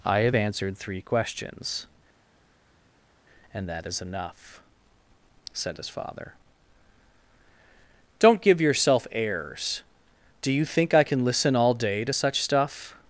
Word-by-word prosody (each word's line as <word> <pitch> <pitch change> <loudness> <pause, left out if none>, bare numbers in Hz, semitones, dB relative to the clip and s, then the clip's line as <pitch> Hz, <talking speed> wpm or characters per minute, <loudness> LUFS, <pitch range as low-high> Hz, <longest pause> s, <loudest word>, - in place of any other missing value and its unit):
"I 100 - +2
have 120 +3 +2
answered 105 -3 -1
three 95 -3 -9
questions, - - -4 1.7
and 95 -2 -8
that 80 -1 -8
is 90 - -4
enough," 90 -3 -11 0.9
Said - - -6
his - - -9
father. - - -12 1.8
"Don't 220 -2 +8
give 190 -4 +5
yourself 140 -4 +4
airs! 110 -2 -4 0.6
Do 135 - -1
you 145 +3 +1
think 165 +2 0
I 155 -1 +9
can 140 -3 0
listen 125 +3 +2
all 120 +1 +4
day 110 -3 -2
to 140 - -3
such 140 0 +1
stuff? 140 0 -1
125 Hz, 125 wpm, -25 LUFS, 100-145 Hz, 1.8 s, I